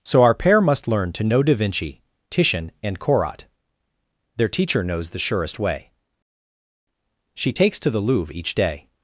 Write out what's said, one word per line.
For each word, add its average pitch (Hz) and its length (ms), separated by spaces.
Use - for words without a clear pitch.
So 131 200
our 117 100
pair 208 280
must 147 260
learn 98 260
to - 100
know 117 200
Da 143 100
Vinci, 98 480
Titian 82 400
and 98 160
Corot. 107 480
Their 113 140
teacher 180 340
knows 85 280
the 92 80
surest 87 400
way: 87 320
She - 180
takes - 280
to 151 100
the 110 100
Louvre 98 340
each 85 200
day. 82 340